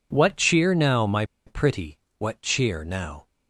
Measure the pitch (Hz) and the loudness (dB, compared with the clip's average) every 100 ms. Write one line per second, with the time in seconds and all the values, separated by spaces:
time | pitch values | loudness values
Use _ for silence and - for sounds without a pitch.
0 | _ 139 180 - - 170 175 175 147 123 | _ 0 0 2 2 2 2 2 2 2
1 | 107 104 110 _ _ - 180 - 80 - | 2 0 -2 _ _ 0 0 0 -10 -14
2 | _ _ 107 - - - 123 82 80 95 | _ _ -8 -6 -6 -2 -2 -2 -6 -6
3 | 78 73 _ _ | -8 -12 _ _